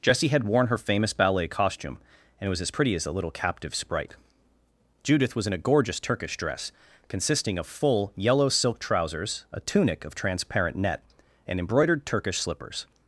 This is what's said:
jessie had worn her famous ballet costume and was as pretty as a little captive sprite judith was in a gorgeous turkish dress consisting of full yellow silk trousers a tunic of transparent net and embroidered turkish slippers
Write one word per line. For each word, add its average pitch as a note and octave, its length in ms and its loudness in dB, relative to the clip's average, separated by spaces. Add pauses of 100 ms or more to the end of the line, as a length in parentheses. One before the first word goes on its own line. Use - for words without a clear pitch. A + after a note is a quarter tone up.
jessie B2+ 280 4
had C3+ 140 4
worn A#2 240 2
her A#2 100 2
famous G#2 360 0
ballet F#2+ 340 2
costume D#2 520 -2 (400)
and G2 100 -4
was F2 120 -2
as E2 100 -4
pretty B2+ 260 2
as E2 100 -2
a D2 60 -4
little E2+ 200 -4
captive - 440 -4
sprite - 400 -6 (880)
judith C#3 320 2
was G#2+ 120 -2
in G2+ 60 0
a F2+ 60 -2
gorgeous B2 400 2
turkish - 380 -4
dress - 340 -6 (380)
consisting A2 480 -2
of E2+ 100 -4
full G#2+ 480 0
yellow C3 340 2
silk B2 300 0
trousers E2 720 -2
a - 100 -8
tunic B2+ 440 0
of D2+ 100 -12
transparent F#2 640 -2
net F#2+ 260 0 (440)
and F#2 120 -2
embroidered C#3 460 2
turkish G2+ 340 -2
slippers - 480 -6 (200)